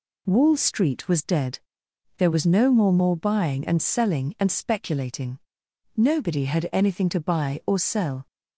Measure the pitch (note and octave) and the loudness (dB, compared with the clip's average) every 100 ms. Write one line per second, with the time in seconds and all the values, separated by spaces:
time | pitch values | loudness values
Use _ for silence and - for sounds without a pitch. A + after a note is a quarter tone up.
0 | _ _ - G3 D#4 D4+ - - D#3+ B2 | _ _ 0 4 4 2 -2 0 -2 -2
1 | - E3+ - D#3+ C3 - _ _ _ _ | -2 -2 0 -2 -2 -6 _ _ _ _
2 | _ _ F3 D#3+ E3+ F#3 C4 A#3+ G3+ F3+ | _ _ 2 2 2 4 4 4 4 4
3 | F3+ E3+ G#3 G#3+ E3 C3+ - E3+ - - | 2 0 -2 0 0 -2 0 -2 0 -2
4 | A3+ D3 C3+ - G3 - - - - C#3+ | 0 0 -4 -2 -2 -2 -4 -6 -2 -4
5 | B2+ - B2+ B2+ _ _ _ _ _ - | -4 -6 -8 -8 _ _ _ _ _ 0
6 | B3 D#4+ G3 D3+ C3+ D#3+ E3 F#3+ G3+ F3+ | 2 2 -2 -2 0 -2 -2 0 0 0
7 | F3+ F3 D#3 E3 C#3+ C#3 - G3 - G#3+ | -2 -2 -2 -2 -2 -4 -2 -2 -2 -2
8 | D#3+ C3 - _ _ | -4 -6 -10 _ _